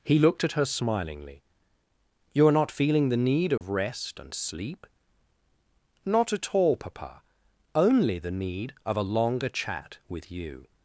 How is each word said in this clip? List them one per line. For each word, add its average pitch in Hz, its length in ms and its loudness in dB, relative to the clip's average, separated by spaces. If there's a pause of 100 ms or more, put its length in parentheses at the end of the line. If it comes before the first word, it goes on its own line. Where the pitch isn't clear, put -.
He 147 160 4
looked 151 240 4
at 165 100 -2
her 147 120 0
smilingly. 78 760 -6 (880)
"You 151 140 6
are 147 100 6
not 151 140 2
feeling 147 400 2
the 120 160 2
need 151 260 2
of 98 180 -2
rest 98 500 -4
and 69 140 -16
sleep?" - 540 -10 (1160)
"Not 226 260 0
at - 240 -6
all, 170 220 4
papa; - 460 -14 (520)
only 175 420 4
the 87 200 -4
need 95 360 -6 (120)
of 104 120 -2
a 101 120 -2
longer 117 400 -2
chat - 500 -8 (100)
with 82 200 -10
you." 76 380 -10 (160)